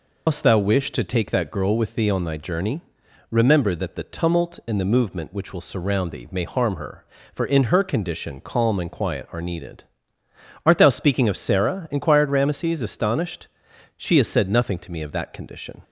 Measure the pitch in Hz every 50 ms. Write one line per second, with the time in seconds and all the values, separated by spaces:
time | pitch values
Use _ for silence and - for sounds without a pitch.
0 | _ _ _ _ _ 160 147 - - 131 113 107 101 101 110 135 135 - - -
1 | 101 - - 120 104 - - 98 85 76 - 101 95 98 107 117 113 - - -
2 | 110 104 98 92 87 82 80 78 71 - 85 82 90 107 135 170 _ _ _ _
3 | _ _ _ _ _ _ - 117 113 127 151 151 117 101 90 80 92 87 _ 90
4 | - _ - - - 165 170 175 175 175 - - _ - 107 101 92 95 113 127
5 | 120 95 - 90 78 69 92 101 92 - - 87 - - - 95 87 98 101 98
6 | 92 85 - 64 60 76 90 92 85 - - 131 123 110 95 78 73 - - -
7 | _ _ _ - - - _ - 123 - 139 139 131 107 165 190 190 - - 117
8 | 92 87 80 - - - 69 67 _ - - 123 117 113 104 95 87 82 - -
9 | 107 90 78 67 - _ - 85 85 90 87 80 69 57 50 - _ _ _ _
10 | _ _ _ _ _ _ _ _ - - - - _ 156 170 - 185 143 - -
11 | - 147 127 - 123 107 98 - - - 107 95 101 127 175 196 165 - - 139
12 | - 165 151 147 151 139 139 135 139 147 143 - - 165 165 156 123 101 - -
13 | 117 107 113 143 175 165 - - - _ _ _ _ _ - - - _ _ _
14 | - - 175 147 117 - - 123 101 92 101 120 123 - 98 85 - - 85 80
15 | 78 73 - 85 80 - - - 78 - - - - - - - - _